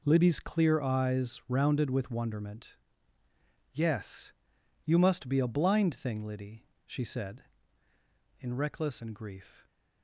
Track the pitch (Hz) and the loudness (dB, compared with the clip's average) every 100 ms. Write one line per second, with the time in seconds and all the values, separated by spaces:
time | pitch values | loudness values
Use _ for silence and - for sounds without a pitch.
0 | 147 160 175 160 - - 160 156 135 131 | 6 6 6 2 -4 2 2 2 0 0
1 | 131 131 123 - - 127 147 147 143 131 | 2 0 -2 -8 -2 2 2 2 2 0
2 | 127 117 117 107 104 107 - _ _ _ | -2 -4 -4 -4 -8 -12 -16 _ _ _
3 | _ _ _ _ _ _ _ 135 165 117 | _ _ _ _ _ _ _ -2 0 0
4 | - - - _ _ _ _ _ - 170 | -4 -12 -14 _ _ _ _ _ 2 4
5 | 185 175 127 135 123 120 175 214 196 - | 4 2 0 0 0 0 2 4 2 0
6 | 131 107 107 104 104 110 _ _ _ - | -4 -4 -6 -8 -10 -14 _ _ _ -6
7 | 120 123 98 113 _ _ _ _ _ _ | -6 -4 -6 -10 _ _ _ _ _ _
8 | _ _ _ _ 123 120 147 - 151 - | _ _ _ _ -8 -4 -4 -2 -4 -4
9 | 117 107 110 95 - - _ _ _ _ | -10 -8 -10 -10 -16 -20 _ _ _ _